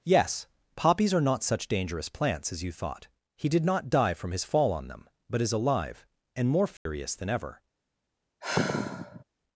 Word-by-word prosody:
"Yes; - - +4 0.3
poppies 190 +5 +4
are 175 - +5
not 130 -2 +2
such 115 - 0
dangerous 90 -6 -2
plants - - -1
as 90 -2 -6
you 90 - -4
thought; - - -8 0.3
he 150 - -1
did 170 +1 +3
not 185 -6 +1
die 125 -3 +4
from 90 - -8
his 90 0 -1
fall 150 -3 +3
on 70 -5 -6
them, 65 -1 -15 0.2
but 120 - 0
is 120 0 +1
alive 110 - 0 0.3
and 125 0 +1
more 185 +9 +4
furious 75 - -6
than - - -7
ever." - - -4
120 Hz, 170 wpm, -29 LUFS, -, 0.3 s, are